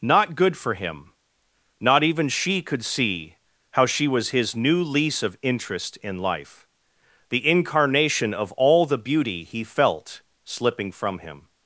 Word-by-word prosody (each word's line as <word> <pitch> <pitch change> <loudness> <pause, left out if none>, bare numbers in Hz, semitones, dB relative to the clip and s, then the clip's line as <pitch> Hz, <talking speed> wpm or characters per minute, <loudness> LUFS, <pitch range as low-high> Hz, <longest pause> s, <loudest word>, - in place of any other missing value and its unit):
Not 210 -6 +4
good 180 +1 +2
for 115 -8 -3
him! 85 -7 -9 0.7
Not 145 - +5
even 165 -1 +2
she 180 +7 0
could 140 -7 -5
see 95 - -2 0.4
how 130 - +4
she 130 +4 +1
was 125 -5 0
his 125 -3 0
new 150 +10 +2
lease 145 -2 0
of 95 - -4
interest 125 -3 -4
in 100 -3 -9
life, 90 -7 -6 0.6
the 125 +4 0
incarnation 150 -7 +3
of 105 -1 -5
all 160 +6 +5
the 145 -1 0
beauty 120 - -2
he 115 +7 -8
felt 110 - -1 0.2
slipping 100 -2 -3
from 95 +1 -6
him. 80 -4 -18
130 Hz, 155 wpm, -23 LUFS, 100-155 Hz, 0.7 s, Not